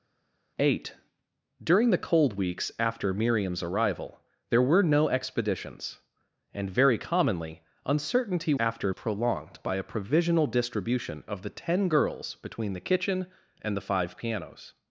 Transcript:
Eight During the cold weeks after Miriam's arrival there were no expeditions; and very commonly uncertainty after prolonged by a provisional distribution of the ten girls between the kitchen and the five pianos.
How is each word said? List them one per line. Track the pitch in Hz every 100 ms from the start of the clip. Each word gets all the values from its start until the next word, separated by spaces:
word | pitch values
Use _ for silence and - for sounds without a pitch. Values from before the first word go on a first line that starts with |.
| _ _ _ _ _ -
Eight | 143 104 - - _ _ _ _ _ _
During | 107 185 240
the | 190
cold | - 170 143
weeks | 98 90 90 - -
after | 113 - 98
Miriam's | 95 117 117 95 87
arrival | 85 98 113 82 73 - _ _ _
there | 120
were | 127 180
no | 180 147 156
expeditions; | 127 - - 107 95 76 53 - - _ _ _ _ _
and | 104 98
very | 92 135 113
commonly | - 180 143 90 80 80 _ _
uncertainty | - 147 - 247 220 175 - 135
after | 113 - 98
prolonged | 92 113 104 120 85 78 -
by | 95
a | 95
provisional | - 110 101 156 170 165 143
distribution | 120 120 110 98 123 - 76 -
of | 98
the | 101
ten | - - 180 190
girls | 156 95 67 -
between | - 104 - 107
the | 92 -
kitchen | 180 - 185 185 _ _ _
and | 107
the | 101
five | - 95 90
pianos. | - 117 107 76 73 - _ _